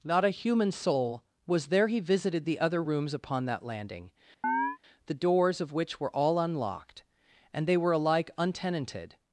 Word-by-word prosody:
Not 175 +5 +3
a 200 - +5
human 225 0 +1
soul 125 -7 -1 0.2
was 170 -5 0
there. 195 +7 +5
He 230 +1 0
visited 190 -4 0
the 160 -2 -1
other 165 +1 +1
rooms 150 -2 -2
upon 130 -3 -3
that 120 -2 -4
landing, 105 -6 -10 1.0
the 160 - -4
doors 180 +3 +3
of 150 -4 -5
which 165 0 -3
were 140 - -2
all 155 +4 +2
unlocked; 130 - -4 0.5
and 155 +3 -3
they 180 - +6
were 175 0 +3
alike 160 +1 +2
untenanted. 175 -5 -3
165 Hz, 165 wpm, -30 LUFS, 140-180 Hz, 1.0 s, they